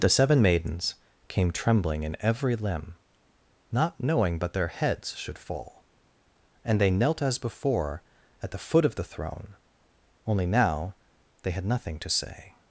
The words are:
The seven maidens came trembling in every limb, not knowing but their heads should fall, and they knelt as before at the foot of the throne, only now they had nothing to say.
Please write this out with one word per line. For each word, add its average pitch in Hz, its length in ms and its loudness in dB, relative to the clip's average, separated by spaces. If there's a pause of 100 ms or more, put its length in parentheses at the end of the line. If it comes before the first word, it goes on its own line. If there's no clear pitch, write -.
The - 80 4
seven 135 320 6
maidens 85 540 2 (320)
came 90 240 2
trembling 85 500 2
in 78 200 -4
every 120 340 0
limb, 90 400 -6 (760)
not 139 320 -2
knowing 110 360 2
but 85 140 -2
their 87 160 0
heads - 460 -4
should - 220 -10
fall, - 480 -12 (800)
and 107 160 2
they 98 80 4
knelt 110 320 2
as 139 160 0
before 82 640 -2 (400)
at - 80 -6
the - 140 -8
foot 160 200 4
of 139 120 0
the - 80 -4
throne, 95 540 -10 (680)
only 98 220 2
now 92 480 2 (480)
they 92 80 -2
had 87 140 -4
nothing 98 340 -2
to - 100 -10
say. - 460 -6 (140)